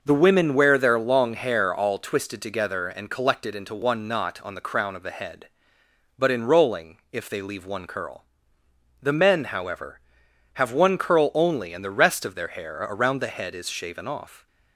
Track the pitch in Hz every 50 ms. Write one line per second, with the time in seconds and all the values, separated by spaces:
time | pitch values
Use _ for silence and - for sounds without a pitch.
0 | _ 143 147 143 165 190 196 185 170 151 135 131 143 143 139 131 131 123 117 113
1 | 113 120 131 135 127 117 113 104 120 127 120 110 98 92 87 95 104 104 98 98
2 | - - - 139 - - - 104 - 113 101 110 107 98 95 92 90 90 90 -
3 | 101 101 - - 127 - - - - 113 101 101 98 - 113 104 104 123 120 113
4 | 107 107 117 110 92 87 - - - 101 98 92 - - - 120 104 101 95 90
5 | 85 90 - - 101 85 85 87 - _ _ _ _ _ _ _ _ _ _ _
6 | _ _ _ - 131 131 127 120 113 120 156 170 160 123 104 85 80 82 85 _
7 | _ _ - 120 - - 113 101 98 98 101 95 87 95 98 95 90 - - 101
8 | 87 71 - - _ _ _ _ _ _ _ _ _ _ _ _ _ _ _ _
9 | - 143 143 156 185 196 190 165 127 - 110 95 90 90 85 - - 69 - _
10 | _ _ _ _ _ _ _ _ _ _ _ - 131 117 120 143 180 190 190 175
11 | - - 180 160 151 139 - 151 165 175 165 123 95 85 85 90 98 98 98 117
12 | 156 180 - - - 110 92 90 85 - - 95 85 78 78 78 104 104 104 101
13 | 120 131 139 135 123 - - - 101 90 87 90 87 - - - 90 85 87 -
14 | - 123 147 - - - - - _ _ _ _ _ _ _